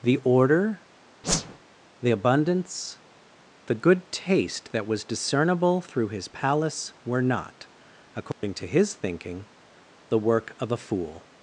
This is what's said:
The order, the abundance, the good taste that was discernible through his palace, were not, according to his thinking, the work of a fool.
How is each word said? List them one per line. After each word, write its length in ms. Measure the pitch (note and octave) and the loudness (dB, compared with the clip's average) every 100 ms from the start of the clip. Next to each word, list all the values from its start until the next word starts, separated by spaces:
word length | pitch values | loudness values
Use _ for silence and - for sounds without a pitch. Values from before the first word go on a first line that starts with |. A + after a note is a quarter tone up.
The 140 | A#2+ C3+ | 2 2
order, 580 | B2+ B2+ C3 D#3+ G#3 G#3 - - - - - - - - - - - _ | 4 4 6 4 2 -4 -14 -20 -20 -12 -4 -4 -4 -20 -20 -20 -20 _
the 80 | B2 | 0
abundance, 880 | G#2+ A#2+ C#3 D3+ F3+ F3+ - - - - - - - - - | 2 4 4 2 0 -2 -10 -12 -14 -20 -20 -20 -20 -20 -20
the 80 | - | -6
good 380 | A2+ D#3+ F3+ - | 2 4 4 0
taste 600 | - - F#3 F2+ - - | -10 0 0 0 -6 -6
that 140 | A2+ G#2 | -6 -2
was 180 | G#2+ | -4
discernible 760 | - G#2+ - C#3+ E3 F3+ F3 F3+ | -4 -6 0 2 2 2 2 0
through 280 | - C3 G#2+ | -2 -4 -2
his 200 | G2+ - | -4 -10
palace, 640 | - C3+ D3+ D#3 - - - | -4 0 0 -2 -4 -12 -12
were 160 | A#2+ B2 | -4 0
not, 460 | B2+ A2+ D#2 - - - - - - | 0 0 -4 -16 -20 -20 -20 -20 -14
according 420 | - - - G2+ | -14 -10 -8 -6
to 120 | F#2 F2 | -6 0
his 260 | C3+ G#3 | 0 0
thinking, 520 | - - - F#2 F2+ G2+ - - - - - - | -2 -6 -6 -10 -12 -14 -20 -20 -20 -20 -20 -2
the 100 | A2+ | 0
work 360 | A2 A2+ - - | 4 2 0 -10
of 140 | A2+ | -4
a 40 | A#2+ | -4
fool. 520 | - G2 D#2+ E2 - - | -2 -4 -4 -10 -20 -20